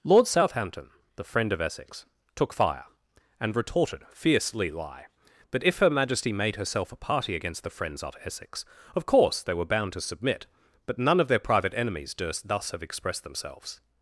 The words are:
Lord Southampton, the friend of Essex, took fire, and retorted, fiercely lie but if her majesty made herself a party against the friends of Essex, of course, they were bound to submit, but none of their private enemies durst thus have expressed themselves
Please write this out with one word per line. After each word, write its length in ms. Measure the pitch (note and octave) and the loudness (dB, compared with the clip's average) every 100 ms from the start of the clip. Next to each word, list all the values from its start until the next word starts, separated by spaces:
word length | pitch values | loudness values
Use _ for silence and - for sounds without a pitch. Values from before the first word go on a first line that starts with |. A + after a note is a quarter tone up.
Lord 240 | D3 G3+ A#3+ | 8 6 8
Southampton, 600 | F3+ F#3+ B2 F#2+ - C2 _ _ | 2 2 0 -4 -8 -16 _ _
the 80 | - | -14
friend 300 | - A2+ A2 | -2 0 2
of 80 | F#2 | 0
Essex, 440 | D#2+ - - - - _ _ | -2 -4 -14 -18 -18 _ _
took 180 | - C#3+ | -2 -2
fire, 340 | - F#2+ C2+ - _ _ _ _ _ | 2 2 2 -12 _ _ _ _ _
and 160 | G#2+ A2+ | -2 -2
retorted, 460 | A2+ F3 E3 - - | 0 0 0 -2 -16
fiercely 600 | - D#3+ C#3 - A#2 F2 | -2 2 2 2 -2 -4
lie 360 | D#2+ D2+ C2 - _ _ _ _ | -4 -10 -12 -20 _ _ _ _
but 140 | B2+ | 0
if 140 | F3 - | 0 4
her 120 | F#3 | 4
majesty 420 | C#3+ C3 B2 A#2 | 4 0 0 -2
made 240 | G2+ G#2+ G#2 | 0 -2 -2
herself 360 | F#2+ A2 F#2 | -4 -4 -6
a 40 | - | -8
party 380 | - D3 A#2+ | -4 -2 -2
against 300 | E2+ F2 E2 | -4 -6 -8
the 60 | E2+ | -10
friends 320 | - E2 D2 | -6 -8 -6
of 140 | C#2+ - | -10 -10
Essex, 400 | - - - - - - - | -12 -12 -12 -14 -14 -20 -8
of 120 | F3+ - | -6 4
course, 360 | C4+ A2 - | 6 6 2
they 120 | - | -4
were 100 | F2 | -4
bound 280 | E2 G#2+ G2+ | 0 0 0
to 60 | F2+ | -6
submit, 460 | - - C3 - - _ _ _ - | -8 -4 -4 -4 -8 _ _ _ -8
but 120 | A#2+ | 0
none 220 | C3 F3+ | 4 4
of 80 | C3+ | 4
their 100 | A#2 | 2
private 360 | - G#2+ F#2 | 4 2 2
enemies 400 | A#2+ A#2+ E2 C#2 | -2 -2 -4 -8
durst 340 | - E2+ - G#2+ | -6 -4 -6 -4
thus 220 | G#2 - | -4 -4
have 100 | E2+ | -10
expressed 420 | E2 - F#2+ - | -10 -6 -6 -6
themselves 560 | - C#2 D2 C2+ - - _ _ | -10 -10 -10 -14 -16 -16 _ _